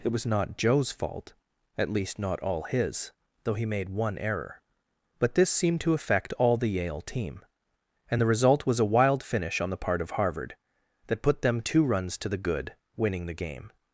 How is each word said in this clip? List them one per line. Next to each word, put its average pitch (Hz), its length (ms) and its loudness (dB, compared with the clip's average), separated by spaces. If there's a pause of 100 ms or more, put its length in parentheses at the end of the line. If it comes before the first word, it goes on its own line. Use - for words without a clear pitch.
It 120 80 0
was 117 140 -2
not 107 320 0
Joe's 127 340 2
fault - 420 -8 (440)
at 98 120 0
least 101 300 -2
not 95 220 -2
all 87 220 -2
his, - 480 -4 (320)
though 113 100 -2
he 110 120 -2
made 101 240 -4
one 101 280 -4
error. 92 440 -6 (580)
But 120 160 0
this 180 140 4
seemed 170 320 0
to 165 120 2
affect - 400 -2
all 120 240 4
the 120 100 0
Yale 87 340 -2
team, 90 400 -8 (680)
and 117 120 0
the 117 60 4
result 127 400 4
was 120 140 2
a 113 40 6
wild 131 380 4
finish 87 380 -4
on 92 100 -2
the 92 60 -2
part 90 260 -2
of 78 100 -6
Harvard 80 440 -2 (520)
that 110 140 -2
put 143 200 2
them 117 180 2
two 160 240 2
runs 95 340 0
to - 100 -6
the 95 100 -2
good, 80 360 -2 (220)
winning 92 300 0
the 85 80 -6
game. 80 380 -8 (220)